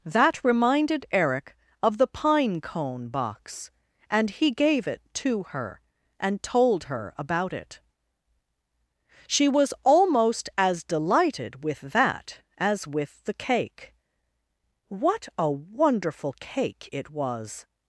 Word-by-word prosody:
That 250 - +3
reminded 265 +5 +3
Eric 145 -8 +1 0.3
of 220 0 +3
the 260 - +5
pine 280 - +1
cone 130 -7 -7
box - - -7 0.4
and 215 +1 +2
he 300 +10 +1
gave 290 0 +2
it - - -5
to 235 -8 -1
her 120 - -9 0.4
and 195 +1 -2
told 245 -8 +3
her 120 -7 -8
about 170 +4 -2
it. - - -11 1.5
She 285 0 +4
was 280 -1 +3
almost 265 - +5
as 180 -4 +2
delighted 170 - 0
with 150 -3 -4
that 140 0 0 0.2
as 200 -2 -1
with 145 0 -6
the 210 - -4
cake. 245 +3 -3 0.9
What 330 - -1
a 160 -3 +1
wonderful 170 - -1
cake 260 -3 -5
it 140 +1 -8
was! 125 -8 -6
200 Hz, 120 wpm, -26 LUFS, -, 1.5 s, the